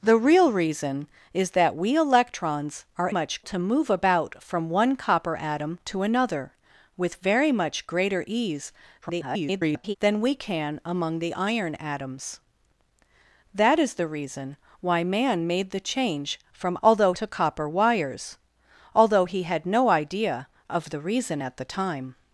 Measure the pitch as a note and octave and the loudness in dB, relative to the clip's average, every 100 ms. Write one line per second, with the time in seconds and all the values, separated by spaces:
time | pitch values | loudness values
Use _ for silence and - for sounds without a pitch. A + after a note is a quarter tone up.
0 | G#3 A3+ B3 F4 E4+ G3 E3 D3 C#3+ C#3 | 4 4 6 6 6 4 0 -2 -4 -4
1 | D3+ _ _ F3+ F#3 F#3 E3 D3+ G3+ D4+ | -8 _ _ -4 0 2 2 2 0 2
2 | D4+ B3 A#3+ - E3 D3 D3 - - - | 4 4 2 -4 -4 -2 -6 -10 -14 -4
3 | F3 F3+ D3+ - - F#3 F#3 C4 C#4+ F#3+ | -2 -2 -4 -8 -6 -4 0 0 2 2
4 | F#3+ F3 D3 - - F3 E3 F3 A#3+ C4+ | 4 2 0 -10 -6 -4 0 2 2 0
5 | - E3+ E3+ D#3+ D3+ D3+ D3+ F3 - F#3+ | 0 0 0 -4 -4 -4 -6 -8 -8 -4
6 | G3+ A#3+ B3+ D3+ C3 _ _ _ _ - | 0 0 0 -4 -8 _ _ _ _ -4
7 | F3+ - F#3+ A3 D4+ A#3 D#3+ - - E3+ | -4 -2 0 2 2 2 0 -4 -4 -2
8 | G3 F#3 - A3+ A3+ D3 - _ - _ | 0 -2 -4 -4 -4 -6 -10 _ -20 _
9 | - F3 C3+ C3+ D3 F#3+ D#3+ D3+ - G3+ | -8 -6 -4 -4 -2 0 0 -2 -6 0
10 | G#3 G#3+ A#3+ C#4+ - E3 D3 D3+ - F3+ | 0 2 0 -2 -4 -4 -4 -6 -6 -4
11 | D#3+ E3 E3+ - G3 A#3 F3 D3 D#3 C#3+ | -2 -4 -4 -4 -2 -2 -4 -6 -8 -6
12 | C3+ C3 - - _ _ _ _ _ _ | -8 -10 -12 -14 _ _ _ _ _ _
13 | _ _ _ _ _ G3 A3 D#4+ C#4 - | _ _ _ _ _ 2 4 4 0 -2
14 | E3 D3+ C#3 - C3+ C#3+ _ _ F3+ E3+ | -4 -4 -8 -10 -12 -14 _ _ -2 0
15 | F3 G3+ C4+ F#3 E3+ F3+ F#3+ G3 - C4+ | 0 0 0 0 0 -2 -2 -6 -4 -2
16 | B3+ D3 C#3+ - _ _ F3+ F3 A3 G#3+ | -2 -4 -6 -10 _ _ -6 4 4 6
17 | G3 F3+ G#3+ - D#3+ - D3+ E3+ A3+ A3+ | 4 2 -6 -2 -2 0 -4 2 2 2
18 | C#3+ A2+ - - _ _ _ _ - - | -2 -6 -14 -18 _ _ _ _ 0 4
19 | A3 G#3 F3+ F#3+ F3 E3+ F3+ A3 B3 E3 | 6 6 2 -2 -2 -2 0 2 4 4
20 | D3+ F#3+ G#3+ B2 C3+ _ - E3+ D#3 D3+ | 2 -2 -2 -4 -8 _ -6 -4 -4 -8
21 | D#3+ A#3+ - D3+ C3 - C3 - F#3+ C#3+ | -2 -2 -2 -4 -6 -8 -10 -4 -4 -4
22 | C3 B2+ _ | -10 -14 _